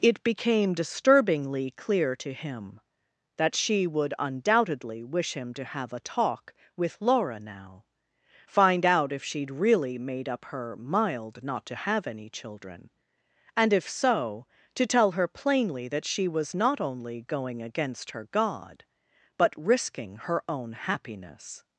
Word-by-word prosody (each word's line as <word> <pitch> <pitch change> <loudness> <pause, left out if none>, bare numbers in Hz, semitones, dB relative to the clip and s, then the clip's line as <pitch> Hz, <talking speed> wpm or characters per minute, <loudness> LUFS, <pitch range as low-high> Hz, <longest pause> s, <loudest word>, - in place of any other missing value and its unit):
It 235 0 +5
became 225 -4 +2
disturbingly 160 - +4
clear 165 - 0
to 135 +1 -8
him 115 -9 -10 0.6
that 160 0 +2
she 205 -4 +2
would 150 -4 -1
undoubtedly 135 - +1
wish 165 +8 -2
him 125 -3 -7
to 135 - -8
have 130 -2 -8
a 125 - -6
talk - - -2 0.2
with 170 -2 -3
Laura 220 - +2
now, 100 -2 -16 0.6
find 185 -3 +5
out 155 -6 +5
if 140 -1 -6
she'd 140 -3 -5
really 145 - +2
made 130 +2 -6
up 125 -1 -6
her 120 -4 -8
mild 125 - -2
not 135 -2 -6
to 125 - -8
have 205 - -1
any 110 -1 -9
children, 105 -7 -13 0.7
and 225 -1 +5
if 190 -4 +3
so 125 - 0 0.3
to 255 - +3
tell 220 -4 +5
her 180 0 +1
plainly 220 - -1
that 145 +4 -4
she 190 -2 0
was 160 -1 -3
not 245 +10 +2
only 120 -3 -6
going 125 -2 -5
against 120 +2 -5
her 110 -1 -10
God 215 -2 -2 0.5
but - - +4
risking 150 - 0
her 170 +9 -2
own 125 -8 -5
happiness. 105 -5 -7
145 Hz, 150 wpm, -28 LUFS, 120-195 Hz, 0.7 s, It